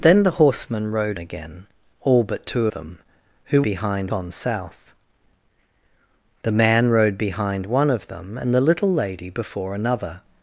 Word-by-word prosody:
Then 180 +6 +7
the 190 - +4
horsemen 125 -9 +2
rode 105 -3 -2
again, 85 +2 -12 0.3
all 125 -3 +4
but 105 - -7
two 115 -3 0
them, 80 -2 -13 0.5
who 140 0 +3
behind 100 -2 -3
on 90 -5 -4
south. - - -5 1.5
The 115 - -1
man 115 +2 +5
rode 110 -4 +3
behind 100 -2 -3
one 135 +7 +2
of 120 -6 -2
them, 95 +7 -11
and 125 -1 -1
the 125 - +4
little 170 +7 +3
lady 95 - -2
before 95 -1 -6
another. 100 -5 -3
110 Hz, 150 wpm, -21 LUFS, 95-125 Hz, 1.5 s, Then